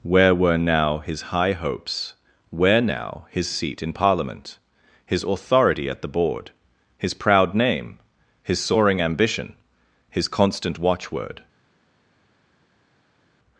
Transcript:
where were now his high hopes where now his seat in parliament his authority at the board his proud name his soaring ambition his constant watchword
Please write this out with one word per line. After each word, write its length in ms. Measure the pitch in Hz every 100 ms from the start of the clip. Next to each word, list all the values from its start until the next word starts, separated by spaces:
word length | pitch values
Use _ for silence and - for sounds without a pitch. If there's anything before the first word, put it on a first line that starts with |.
where 300 | 85 92 95
were 240 | 90 90 85
now 400 | 82 80 76 76
his 320 | 78 76 -
high 220 | 90 92
hopes 640 | 87 78 64 - - - - _ _ _
where 320 | 82 92 113
now 460 | 117 64 52 - -
his 180 | 90 85
seat 360 | - 80 -
in 100 | 80
parliament 640 | - 101 90 69 50 - - _ _ _ _
his 180 | _ 90
authority 640 | 92 95 - 131 113 78 67
at 140 | 65
the 60 | 76
board 420 | 85 85 60 - _ _ _ _ _
his 160 | 95
proud 400 | - 110 98 92
name 460 | 104 123 78 58 - _ _ _ _
his 180 | - 92
soaring 400 | - 113 101 95
ambition 540 | 82 80 113 - 58 - _ _ _ _ _
his 180 | 113 -
constant 520 | - 98 - 90 80
watchword 640 | 87 87 - 71 50 - _ _ _ _ _ _ _ _ _ _ _ _ _ _ _ _ _ _ _ _ _